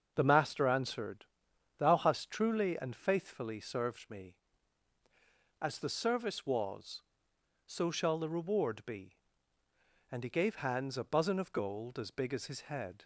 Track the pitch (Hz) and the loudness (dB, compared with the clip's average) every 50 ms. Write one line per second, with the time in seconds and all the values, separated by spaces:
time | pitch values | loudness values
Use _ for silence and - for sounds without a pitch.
0 | _ _ _ - 135 139 143 151 156 - - - 143 127 127 135 131 127 - - | _ _ _ 4 6 8 8 8 6 4 0 2 4 4 4 2 0 -2 -4 -6
1 | 107 104 98 - - _ _ _ _ _ _ _ _ _ _ - 143 147 175 156 | -6 -6 -8 -10 -16 _ _ _ _ _ _ _ _ _ _ 2 6 6 6 8
2 | - 160 139 - - _ - - 220 226 220 220 208 185 165 - - 131 120 - | 6 4 2 2 -6 _ -2 0 2 2 2 2 2 0 0 -2 -4 -6 -8 -2
3 | - - 196 190 - - - - 123 110 - 104 - - - 127 120 120 113 - | 0 2 2 2 0 -6 -10 -6 -6 -6 -6 -6 -8 -4 -2 -2 -2 -2 -4 -6
4 | - _ 110 101 95 90 - _ _ _ _ _ _ _ _ _ _ _ _ _ | -14 _ -12 -12 -12 -14 -18 _ _ _ _ _ _ _ _ _ _ _ _ _
5 | _ _ _ _ _ _ _ _ _ _ _ _ - 151 - - - 104 - - | _ _ _ _ _ _ _ _ _ _ _ _ -4 -4 -4 -4 -6 -6 -4 -2
6 | - 233 240 240 240 208 - - - 139 131 117 104 98 98 104 - - - - | 0 0 0 0 -2 -4 -6 -6 -2 0 0 0 0 -2 -4 -10 -12 -14 -16 -16
7 | _ _ _ _ _ _ _ _ _ _ _ _ _ - - - 175 170 160 - | _ _ _ _ _ _ _ _ _ _ _ _ _ -14 -4 -2 -2 -2 -2 0
8 | - 165 160 165 160 156 165 170 165 175 208 208 165 120 107 - - - 113 98 | 0 0 0 0 -2 -4 -4 -4 -2 0 0 2 2 0 -2 -6 -8 -8 -8 -8
9 | 95 95 _ _ _ _ _ _ _ _ _ _ _ _ _ _ _ _ _ _ | -10 -14 _ _ _ _ _ _ _ _ _ _ _ _ _ _ _ _ _ _
10 | _ _ 131 120 117 120 - 170 180 220 - - - 131 123 127 135 135 120 131 | _ _ -8 -6 -6 -2 0 2 2 2 0 0 -2 0 0 0 -2 -2 -4 -6
11 | 113 _ - 151 160 196 190 190 185 - - 135 104 98 101 104 113 120 127 - | -4 _ 2 2 2 2 0 0 -2 -2 -2 -2 -2 -2 -4 -6 -8 -8 -6 -8
12 | 113 95 _ - 127 123 143 123 - - 135 - - - 151 135 110 90 90 104 | -8 -6 _ -4 -2 -2 -2 -6 -6 -8 -10 -12 -10 -8 -6 -6 -6 -8 -10 -14
13 | - | -20